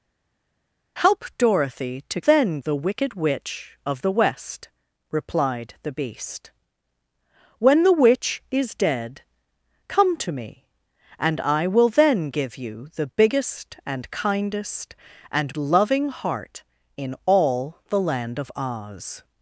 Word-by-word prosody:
"Help 400 +6 +4
Dorothy 140 - +1
to - - -3
then 270 - +4
the 150 -1 -1
Wicked 200 - -3
Witch 155 -6 -4
of 140 -2 -4
the 190 - +1
West," 225 +3 -1 0.4
replied 135 -7 -2
the 150 - -6
Beast. 130 -5 -8 1.1
"When 275 +7 +6
the 375 +1 +7
Witch 255 -7 +4
is 265 -3 -1
dead, 135 - -2 0.6
come 380 -3 +4
to 175 - -4
me, 120 -6 -11 0.5
and 160 0 0
I 150 +3 +1
will 235 +5 +5
then 235 - +4
give 135 -5 -4
you 120 +3 -10
the 155 -3 -5
biggest 225 - +1
and 135 -3 -6
kindest 205 0 -3 0.4
and 145 0 -1
loving 200 - +2
heart 265 - -7 0.3
in 130 -2 -6
all 150 -6 +2
the 200 -1 +1
Land 125 -9 -3
of 140 -3 -6
Oz." 110 -8 -8
160 Hz, 125 wpm, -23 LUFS, -, 1.1 s, the